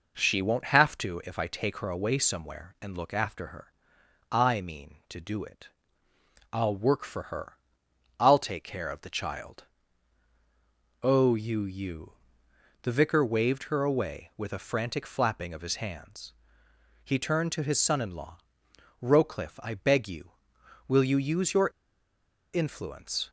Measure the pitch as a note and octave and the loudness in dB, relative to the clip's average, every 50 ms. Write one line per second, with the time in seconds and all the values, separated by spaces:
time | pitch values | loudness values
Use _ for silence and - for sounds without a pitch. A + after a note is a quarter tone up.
0 | _ _ _ - - - - G2 F#2+ G2+ A2+ B2 - - - C#3 D3+ - - - | _ _ _ -2 -2 0 0 0 0 0 -2 -2 -2 4 6 6 6 6 2 -6
1 | - G2+ F2 F2 - - - - E2+ F2 - - - G#2 - - - G2 F2 F2+ | -6 -6 -6 -6 -8 -8 -4 -4 -4 -4 -4 -4 -4 -4 -4 -4 -6 -4 -4 -2
2 | G2 A2 C3 C#3 - - - F2 D#2 D2 D2 - D#2+ F2+ - _ - G2 F#2 F2 | 0 0 0 2 2 0 0 -2 -8 -10 -12 -12 -14 -16 -16 _ -12 -8 -6 -6
3 | E2+ - - G#2 A2 G#2 - - F2 E2 F2+ D#2+ - _ _ _ _ _ _ _ | -6 -4 -2 -2 -2 -2 -2 -10 -10 -10 -10 -16 -18 _ _ _ _ _ _ _
4 | _ _ _ _ _ _ - A#2 B2+ B2+ A#2+ G#2 F#2 F2 D#2 D2 C#2+ D2+ - - | _ _ _ _ _ _ 2 4 4 4 4 2 -4 -6 -10 -12 -14 -18 -20 -20
5 | _ _ - F2+ E2+ - G#2 G#2 - - - _ - - _ _ _ _ _ _ | _ _ -14 -12 -8 -6 -6 -6 -6 -8 -12 _ -20 -20 _ _ _ _ _ _
6 | _ _ _ _ _ _ _ - _ _ - A2+ A#2 G#2+ G#2 G2 G#2 C3 C#3+ - | _ _ _ _ _ _ _ -20 _ _ 0 2 2 2 2 2 2 2 2 2
7 | - - - F#2+ D#2+ - D#2+ D2+ - - - _ _ _ _ _ _ _ _ _ | -2 -10 -8 -10 -8 -6 -8 -8 -8 -10 -14 _ _ _ _ _ _ _ _ _
8 | _ _ _ - - C3+ C#3+ C#3 - - G2 E2 _ - - F2+ E2+ D2 C#2+ - | _ _ _ 4 8 8 8 8 4 -4 -8 -8 _ -10 -8 -6 -6 -6 -8 -8
9 | - - - - - D#2+ C#2+ D2 - - - - - _ _ _ _ _ _ _ | -10 -8 -8 -6 -4 -4 -6 -8 -10 -14 -18 -20 -20 _ _ _ _ _ _ _
10 | _ _ _ _ _ _ _ _ _ _ _ _ _ _ _ _ _ _ _ _ | _ _ _ _ _ _ _ _ _ _ _ _ _ _ _ _ _ _ _ _
11 | - C3 C3+ C3+ C3 B2+ A#2 G#2+ A2 A#2 A2+ G#2+ G2+ G2 F#2+ G2 G2 F#2 E2+ D#2+ | 2 4 4 6 6 6 4 2 0 -2 -2 -2 -2 -4 -4 -6 -6 -6 -6 -8
12 | D2+ - - _ _ _ _ _ _ _ _ _ _ _ _ _ - B2+ A#2 C3 | -12 -16 -18 _ _ _ _ _ _ _ _ _ _ _ _ _ -4 -2 4 4
13 | D3+ D3+ - D#3 C#3 A2 A2+ A2 A2+ B2 C3+ C3+ - - D3+ C#3+ C#3 C#3+ C#3 B2+ | 4 6 6 2 2 4 2 2 2 2 0 -2 -4 -4 -2 0 2 2 2 0
14 | G2+ D#2+ C#2+ - - - _ - G#2+ G2 - G2 - - - A2+ A2+ A#2+ - - | -2 -2 -6 -10 -14 -18 _ -8 -6 -6 -6 -8 -6 -4 -4 -2 -2 -2 -4 -8
15 | - - - - B2 A2+ A2 - F2 F2 E2+ D#2 E2 E2+ - - A2+ G2+ E2+ D#2+ | -8 -6 -2 0 0 0 0 -2 -8 -8 -8 -8 -6 -6 -6 -4 -6 -8 -8 -10
16 | - - G#2 - - - _ _ _ _ _ _ _ _ _ _ _ _ _ _ | -14 -18 -18 -18 -18 -18 _ _ _ _ _ _ _ _ _ _ _ _ _ _
17 | _ - C#3 C3 - - D#3 D#3+ E3 E3+ - - C#3+ D3 D3 - - - D3+ C#3 | _ -2 -2 -2 0 0 0 0 0 -2 -2 -4 -2 0 0 0 2 2 2 0
18 | A#2 G2 F2 D#2 C#2+ - - - _ _ _ _ _ _ - - - _ _ _ | 0 -4 -6 -8 -10 -10 -14 -20 _ _ _ _ _ _ -20 -20 -20 _ _ _
19 | - A#2+ C#3 D3+ D#3 - - - E2+ - - - - A2 A2+ G2 _ C#3 C#3 C3+ | 4 6 6 6 6 4 -2 -8 -8 -8 -10 -12 -8 -8 -8 -2 _ 4 4 4
20 | G#2 F#2+ F2 D2+ - - _ _ _ _ _ _ _ - - - _ - C3 C3+ | 2 -4 -10 -10 -10 -16 _ _ _ _ _ _ _ -20 -20 -20 _ 2 4 4
21 | C3 C3 C3+ C#3 C3+ C#3 D#3+ F3+ F#3+ - - G3 F#3+ - _ _ _ _ _ _ | 6 6 2 2 2 0 0 0 0 2 2 2 2 2 _ _ _ _ _ _
22 | _ _ _ _ _ _ _ _ _ _ - F3 D#3+ C#3+ - - F2+ D#2+ C#2 C2+ | _ _ _ _ _ _ _ _ _ _ 0 0 0 0 -2 -8 -8 -8 -8 -12
23 | - - - - - - | -12 -8 -6 -6 -6 -4